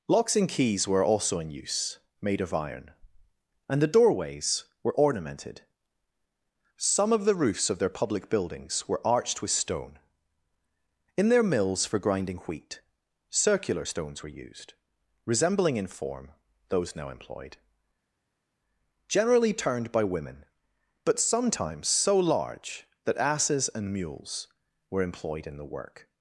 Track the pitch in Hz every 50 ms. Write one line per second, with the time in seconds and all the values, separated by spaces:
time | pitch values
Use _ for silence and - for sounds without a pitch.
0 | _ - 170 220 226 - - 107 95 - - - 135 117 104 92 - 101 95 95
1 | 92 82 107 101 - - 98 85 80 78 73 67 - - - - - - - -
2 | _ _ _ _ - 101 98 95 95 82 90 82 76 69 62 64 - - - _
3 | - - _ - - _ _ _ _ _ _ _ _ - 135 143 151 151 156 226
4 | 240 220 147 95 82 71 71 71 - - - - - _ _ _ _ 120 - -
5 | 147 143 127 98 80 73 71 - - - - - _ _ _ _ _ _ _ _
6 | _ _ _ _ _ _ _ _ _ _ _ _ _ _ _ _ - - - -
7 | 202 214 233 214 202 214 202 175 151 110 92 - - - 104 85 98 92 - -
8 | 123 107 107 95 - - - 107 90 82 76 69 67 - - - - - 95 -
9 | - 110 120 123 - - - - - 98 - - - - 92 73 65 65 73 -
10 | _ _ _ _ _ _ _ _ _ _ _ _ _ _ _ _ _ _ _ _
11 | _ _ _ - 202 220 247 247 226 196 151 110 98 95 95 92 - - - 101
12 | - 107 98 95 95 90 92 90 - - 82 76 _ _ - - _ _ _ _
13 | _ _ _ _ _ _ - - - 208 208 185 - - 101 87 71 - - 87
14 | 80 73 71 - - 76 69 69 64 - - - - - _ _ _ _ _ _
15 | _ _ _ _ _ 113 120 113 156 175 202 196 185 160 131 107 95 90 - -
16 | - 69 67 65 67 69 - _ _ _ _ _ _ _ 95 90 87 - - 78
17 | 73 67 64 58 - - - - - - - _ _ _ _ _ _ _ _ _
18 | _ _ _ _ _ _ _ _ _ _ _ _ _ _ _ _ _ _ _ _
19 | _ - - 185 220 233 247 240 233 220 196 - - 143 123 120 117 110 - 113
20 | 107 95 90 82 73 65 67 69 - _ _ _ _ _ _ _ _ _ _ _
21 | _ 165 151 - - - - 233 254 233 - - 98 78 82 73 - - - -
22 | - 196 202 190 185 165 143 101 69 62 117 - - - - - - _ _ _
23 | _ 120 - - 123 143 151 147 - - 151 139 127 - - 110 104 98 98 98
24 | 90 78 69 - - - - - - _ _ _ _ _ _ _ _ _ 98 95
25 | 92 90 85 - - 80 78 78 76 80 73 71 73 69 71 67 - - _ -
26 | - _ _ _